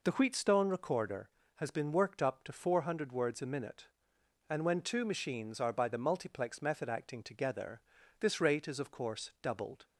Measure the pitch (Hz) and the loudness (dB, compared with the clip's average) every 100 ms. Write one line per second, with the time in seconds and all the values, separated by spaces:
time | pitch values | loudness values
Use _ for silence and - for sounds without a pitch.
0 | - - 262 - - 202 196 185 - 127 | 0 2 2 4 4 4 4 0 0 0
1 | 104 98 104 _ _ - 143 160 147 160 | 0 -4 -8 _ _ -8 -4 -2 2 2
2 | 196 - 135 - - - 180 180 156 165 | 2 2 0 0 -14 -4 2 2 2 -4
3 | 139 123 120 117 127 139 110 - - _ | -4 0 -2 -2 -4 -4 -6 -10 -20 _
4 | _ _ _ _ _ 151 165 175 175 240 | _ _ _ _ _ 0 2 0 0 -2
5 | 226 - 147 123 110 110 120 113 120 117 | 0 -2 -4 -4 -6 -2 0 2 0 2
6 | 135 180 - - 120 - 147 151 123 117 | 0 0 -4 -6 -6 -2 -2 -2 -2 -4
7 | - 120 - 110 135 104 101 113 _ - | -6 -12 -12 -2 -2 -2 -6 -10 _ -20
8 | - _ 220 - 165 147 156 131 135 - | -20 _ 0 4 4 4 0 -6 -6 -4
9 | 117 110 - _ 135 107 107 131 - | -4 -4 -10 _ -4 -4 -6 -8 -18